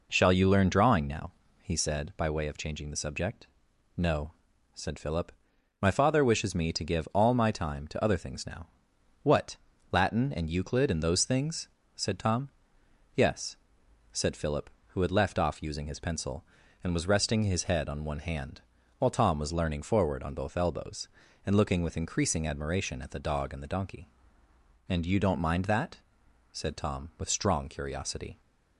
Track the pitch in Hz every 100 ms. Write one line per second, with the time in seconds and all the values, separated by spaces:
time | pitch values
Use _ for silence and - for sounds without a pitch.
0 | _ - 95 92 95 98 92 95 117 95
1 | 71 78 80 _ _ _ - 80 - 76
2 | 73 - 80 76 76 71 80 76 73 73
3 | 76 73 87 - - _ _ _ _ -
4 | 87 76 76 - _ _ _ - - 76
5 | 76 80 - - _ _ _ _ 98 -
6 | 143 156 131 107 98 92 82 - 80 82
7 | 76 98 113 127 110 - 78 71 76 -
8 | 110 92 - - - - 82 _ _ _
9 | _ _ 139 117 - - _ _ _ 92
10 | 92 107 139 85 80 87 95 123 143 82
11 | 82 87 - 131 147 160 - _ _ -
12 | - 95 110 117 139 _ _ _ _ _
13 | _ - 98 - - - _ _ _ _
14 | _ - 90 - 76 73 - _ _ 98
15 | 87 98 98 - 78 - 78 73 73 71
16 | 85 80 67 67 _ _ _ _ 90 85
17 | 87 101 - 110 104 90 - 85 76 73
18 | 76 73 85 78 65 - _ _ _ _
19 | 127 - 110 76 76 85 80 73 - 110
20 | 82 67 71 69 67 87 87 69 - -
21 | - _ - _ - 101 101 90 85 -
22 | 82 - 143 82 78 73 76 92 - 65
23 | 69 73 78 73 67 69 71 92 98 -
24 | - _ _ _ _ _ _ _ - 90
25 | 82 98 98 76 80 85 92 107 160 -
26 | _ _ _ _ _ - 82 73 78 69
27 | 73 - 92 - 104 80 67 - 71 67
28 | - - - - _ _ _